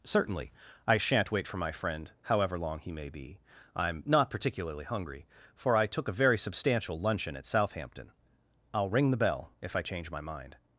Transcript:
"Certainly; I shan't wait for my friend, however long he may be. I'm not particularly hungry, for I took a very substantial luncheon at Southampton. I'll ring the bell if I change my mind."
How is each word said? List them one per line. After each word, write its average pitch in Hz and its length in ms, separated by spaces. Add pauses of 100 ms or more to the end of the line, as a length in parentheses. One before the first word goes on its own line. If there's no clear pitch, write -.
"Certainly; - 480 (360)
I 113 100
shan't 104 340
wait 98 160
for - 100
my 82 140
friend, 80 400 (120)
however 95 340
long 78 220
he 87 120
may 76 180
be. 71 300 (360)
I'm 85 300
not 147 240
particularly 82 560
hungry, 80 400 (280)
for 120 220
I 110 100
took - 220
a 110 40
very 120 260
substantial 101 640
luncheon 98 360
at 69 100
Southampton. 87 680 (600)
I'll 101 160
ring 135 200
the 127 80
bell 85 340 (100)
if - 140
I 90 60
change 82 280
my 76 100
mind." 73 360 (220)